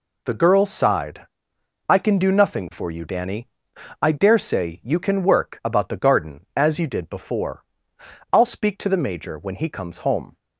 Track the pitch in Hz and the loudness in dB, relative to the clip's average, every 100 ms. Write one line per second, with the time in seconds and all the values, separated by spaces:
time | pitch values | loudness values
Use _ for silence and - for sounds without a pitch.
0 | _ _ - 113 170 196 196 - 113 92 | _ _ -6 2 4 4 2 0 0 0
1 | 76 78 - _ _ _ _ _ - 190 | -4 -12 -20 _ _ _ _ _ 2 2
2 | 214 196 190 196 196 110 90 - 87 82 | 4 2 2 4 2 0 -8 -8 -6 -6
3 | 82 90 92 104 123 _ _ - - - | -6 -6 -4 -6 -10 _ _ -20 -20 -2
4 | 151 151 202 226 - 101 87 82 113 170 | 0 4 4 4 2 -2 -2 -6 -4 -2
5 | - 196 180 123 73 - 135 107 98 104 | 0 0 2 2 0 -8 -2 -2 -2 0
6 | 135 123 78 71 _ - 151 156 156 101 | 2 2 -2 -16 _ 0 0 0 -4 -4
7 | 85 95 - 117 82 67 _ _ _ _ | -6 -12 -6 -4 -4 -8 _ _ _ _
8 | - - _ 202 233 - 208 196 - 180 | -20 -20 _ 2 2 0 -2 -2 -2 0
9 | 120 87 92 78 95 101 160 - 87 - | 0 -4 -8 -8 -8 -6 -6 -6 -10 -4
10 | 143 104 55 _ _ | -2 -2 -4 _ _